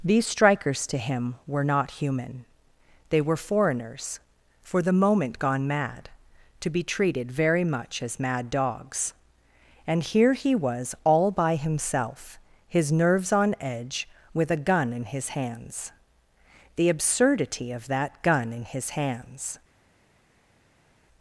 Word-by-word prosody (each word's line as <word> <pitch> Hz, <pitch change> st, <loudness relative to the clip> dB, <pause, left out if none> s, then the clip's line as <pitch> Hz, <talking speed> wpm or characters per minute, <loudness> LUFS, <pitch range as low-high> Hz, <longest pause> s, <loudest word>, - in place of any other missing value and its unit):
These 215 Hz, +6 st, +4 dB
strikers 200 Hz, -, +4 dB
to 145 Hz, -, -3 dB
him 125 Hz, -1 st, -3 dB
were 145 Hz, 0 st, -2 dB
not 140 Hz, -1 st, +1 dB
human, 130 Hz, -4 st, -5 dB, 0.7 s
they 160 Hz, -1 st, +5 dB
were 160 Hz, +2 st, 0 dB
"foreigners," 155 Hz, -, -1 dB, 0.4 s
for 185 Hz, -, -1 dB
the 185 Hz, +1 st, +2 dB
moment 195 Hz, -, +3 dB
gone 135 Hz, -1 st, 0 dB
mad, 145 Hz, -3 st, -4 dB, 0.5 s
to 180 Hz, -, -2 dB
be 175 Hz, +2 st, 0 dB
treated 155 Hz, -11 st, -1 dB
very 160 Hz, +5 st, +3 dB
much 140 Hz, -9 st, -3 dB
as 120 Hz, 0 st, -6 dB
mad 125 Hz, -2 st, -2 dB
dogs. 130 Hz, -3 st, -2 dB, 0.7 s
And 165 Hz, +1 st, +1 dB
here 225 Hz, -, +5 dB
he 265 Hz, +1 st, +1 dB
was 125 Hz, -, -2 dB
all 160 Hz, +6 st, +5 dB
by 165 Hz, -3 st, +2 dB
himself, 155 Hz, -2 st, -3 dB, 0.3 s
his 160 Hz, -3 st, +1 dB
nerves 180 Hz, +4 st, +3 dB
on 205 Hz, 0 st, +4 dB
edge, 130 Hz, 0 st, -5 dB, 0.2 s
with 165 Hz, +1 st, +1 dB
a -, -, +2 dB
gun 150 Hz, -5 st, +1 dB
in 120 Hz, 0 st, -6 dB
his 135 Hz, +1 st, -5 dB
hands. 120 Hz, -4 st, -7 dB, 0.9 s
The 170 Hz, +1 st, +4 dB
absurdity 170 Hz, -, +2 dB
of 120 Hz, +2 st, -10 dB
that 135 Hz, +1 st, -3 dB
gun 140 Hz, -10 st, +3 dB
in 120 Hz, 0 st, -9 dB
his 125 Hz, +3 st, -6 dB
hands! 130 Hz, -2 st, -5 dB
145 Hz, 135 wpm, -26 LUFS, 125-175 Hz, 0.9 s, they